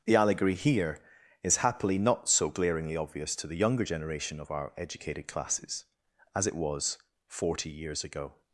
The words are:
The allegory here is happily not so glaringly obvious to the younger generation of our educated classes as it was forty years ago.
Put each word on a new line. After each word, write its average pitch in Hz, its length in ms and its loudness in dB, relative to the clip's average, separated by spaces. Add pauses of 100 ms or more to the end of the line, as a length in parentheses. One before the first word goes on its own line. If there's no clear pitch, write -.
The 110 100 6
allegory 98 400 6
here 90 440 2 (440)
is 90 140 4
happily 104 400 2
not 110 320 2
so - 200 4
glaringly 80 460 0
obvious 76 420 -4
to - 100 -10
the 78 80 -6
younger 110 300 2
generation 78 560 -6
of 73 100 -12
our 73 260 -6
educated 78 500 -8
classes - 600 -6 (480)
as 98 120 0
it - 80 0
was 73 440 -2 (300)
forty 82 420 -2
years 76 340 -8
ago. 71 300 -8 (200)